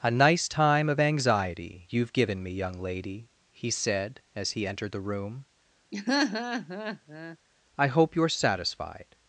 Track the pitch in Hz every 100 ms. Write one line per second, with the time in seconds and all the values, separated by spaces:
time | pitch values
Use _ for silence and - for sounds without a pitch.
0 | 120 123 143 170 - 151 151 147 151 143
1 | 151 151 123 107 92 85 85 87 - 117
2 | 120 - 110 95 92 92 92 92 92 92
3 | 95 101 117 _ _ - 117 - - 98
4 | 101 - _ 104 98 113 98 101 104 101
5 | 98 101 101 127 - _ _ _ _ 202
6 | 208 285 277 220 240 240 160 185 214 208
7 | - 156 165 165 _ _ _ - 139 147
8 | 160 170 160 - 127 95 87 - 82 -
9 | - _